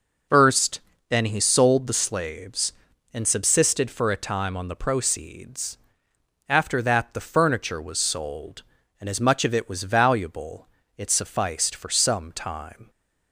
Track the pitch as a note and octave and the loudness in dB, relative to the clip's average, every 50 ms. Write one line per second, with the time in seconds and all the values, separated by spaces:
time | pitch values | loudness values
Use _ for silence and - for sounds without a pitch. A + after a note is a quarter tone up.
0 | _ _ _ _ _ _ C#3+ C#3+ C3+ C3 B2+ - - - - - _ _ _ _ | _ _ _ _ _ _ 6 8 8 8 6 4 0 0 -4 -8 _ _ _ _
1 | _ _ A#2+ A#2 A2+ G#2+ G#2 G#2 - - - - B2+ B2+ C3 C3+ C3 A#2 A2+ - | _ _ 0 0 2 0 0 0 0 2 6 6 6 6 6 4 2 0 -2 -2
2 | - - A2+ F#2+ E2+ D#2 D#2 - F#2 G2 - - - - - _ _ _ _ _ | -2 -2 -2 -4 -4 -6 -8 -10 -14 -10 -6 -4 -4 -4 -6 _ _ _ _ _
3 | _ _ - A#2 A2+ - - G#2+ - - - E3 D#3 - - - C3+ A#2 - - | _ _ -8 -4 -2 0 0 0 0 2 4 4 4 2 2 0 -2 -4 -2 -2
4 | A#2+ G#2+ G2+ - - - G#2 F#2+ G2 F#2+ F#2 F#2 F2+ F2+ F2 _ - C3+ C3+ C3+ | -2 -2 0 -2 -4 -6 -4 -4 -4 -4 -4 -6 -6 -8 -8 _ -4 -2 -2 0
5 | - - - - D#2+ E2 - - F#2 - C3 - - - - _ _ _ _ _ | 0 -2 -2 -2 -6 -14 -16 -18 -18 -16 -10 -10 -10 -10 -10 _ _ _ _ _
6 | _ _ _ _ _ _ _ _ _ - C#3 D#3 D#3 - - B2+ A2+ B2 A#2+ A#2 | _ _ _ _ _ _ _ _ _ 0 0 0 2 2 -2 0 2 2 2 2
7 | - - - A2+ - - - D#3+ E3 D#3 C3 G#2 - - F2+ D#2+ D#2+ D#2+ D#2+ - | 0 -2 -10 -10 -10 0 2 2 4 4 2 -2 -4 -6 -8 -8 -10 -6 -4 -2
8 | - - - E2+ D#2 D2 C#2+ D#2 D2+ E2+ G#2+ - - _ _ _ _ _ _ _ | -2 -2 -2 -4 -6 -8 -8 -10 -12 -14 -16 -18 -20 _ _ _ _ _ _ _
9 | G2 G2+ G2 - A#2+ B2+ C3+ - - B2 A#2 A2+ - - F#2+ F2+ G2 F#2+ G#2+ A2+ | -8 -6 -4 0 2 2 2 2 0 0 0 -2 -2 -4 -10 -10 -4 2 4 6
10 | A#2+ C3 C3 A2 F2+ D#2 - D#2+ D2 D#2+ - - - _ _ _ _ _ _ - | 6 6 4 2 -2 -6 -10 -12 -12 -12 -12 -16 -18 _ _ _ _ _ _ -14
11 | G#2 - - - G#2 - - A#2+ G#2 F2+ D#2+ - - - - - - - - - | -4 -2 -2 -2 -2 -2 -2 -2 -2 -2 -2 -4 -4 -4 -4 -10 -10 -4 0 0
12 | - C3 A2+ F#2+ D#2+ E2 - - - G2 D#2+ D#2 D2+ D#2+ - _ A#2 _ _ _ | 2 2 0 -2 -4 -10 -12 -10 -10 -8 -8 -10 -12 -14 -18 _ -20 _ _ _
13 | _ _ _ _ _ _ | _ _ _ _ _ _